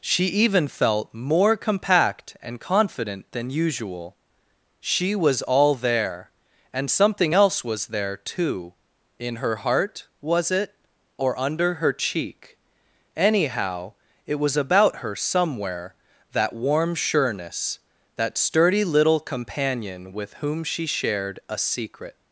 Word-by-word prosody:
She 180 - +2
even 195 -3 +3
felt 110 -5 0
more 160 - +3
compact 195 -4 +1
and 120 0 -10
confident 120 - -1
than 120 +1 -5
usual. 110 - -4 0.6
She 190 +3 0
was 150 - +2
all 145 +3 +4
there, 120 -3 -1 0.4
and 135 +1 -3
something 195 -5 +3
else 195 -9 +5
was 110 -1 -3
there, 100 -2 -3
too, 90 - -4 0.4
in 120 -1 -5
her 115 -1 -2
heart, 130 - -1 0.2
was 170 +3 +1
it, 190 +2 -1 0.4
or 130 -2 0
under 155 +7 0
her 160 -1 +1
cheek? - - -4 0.6
Anyhow, 120 - +1 0.3
it 150 - -3
was 145 -1 0
about 185 +9 +4
her 110 -5 -6
somewhere, 95 - -2 0.4
that 110 +1 0
warm 150 +8 0
sureness, 120 - -1 0.3
that - - -2
sturdy 180 +6 +4
little 160 -2 +4
companion 120 -9 -5
with 105 0 -8
whom 150 +2 -4
she 165 +1 -3
shared 100 -9 -2
a - - -5
secret. - - -3
140 Hz, 125 wpm, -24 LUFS, 110-175 Hz, 0.6 s, else